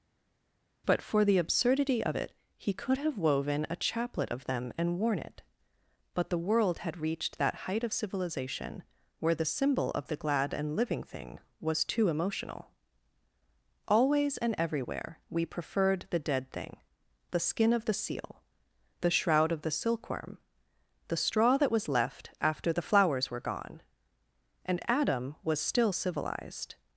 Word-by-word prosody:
But - - +4
for 210 -1 +3
the 200 -2 +5
absurdity 255 - +3
of - - -1
it, - - -4 0.2
he 200 - -2
could 260 +7 -1
have 295 -6 -1
woven 145 -1 +2
a 170 - -3
chaplet 235 +5 -2
of 125 +2 -5
them 125 -1 -3
and 170 +1 0
worn 225 +1 +1
it. - - -12 0.7
But 175 - 0
the 175 - 0
world 200 0 +2
had 175 - -6
reached 160 +1 -2
that - - 0
height 220 +5 -1
of 225 - -1
civilization 180 - -3 0.4
where 165 +1 +3
the 160 0 -2
symbol 275 - +2
of 145 - -4
the 155 - -2
glad 145 -2 0
and 150 0 -3
living 240 +2 0
thing - - -12 0.2
was 160 -1 +1
too 225 -4 +2
emotional; 170 +5 -3 1.2
always 280 +6 +4
and 235 -2 0
everywhere 160 0 -3
we 165 0 0
preferred 190 +3 0
the 170 - +1
dead 130 -3 -2
thing, - - -8 0.5
the 175 - 0
skin 225 +6 +3
of 235 -2 0
the 215 -3 +1
seal, - - -5 0.6
the 175 - +4
shroud 160 -2 +4
of 155 -2 -2
the 160 - -2
silkworm, 230 +9 -3 0.7
the - - -1
straw 240 +5 +4
that 285 -5 +3
was 225 -6 +1
left 125 -3 0
after 155 +2 +1
the 170 0 -3
flowers 175 -11 +4
were 120 0 -6
gone; - - -6 0.8
and 180 -1 -1
Adam 150 - +1
was 155 -2 +1
still 230 +4 +3
civilized. 180 -1 -4
175 Hz, 160 wpm, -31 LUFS, 155-225 Hz, 1.2 s, the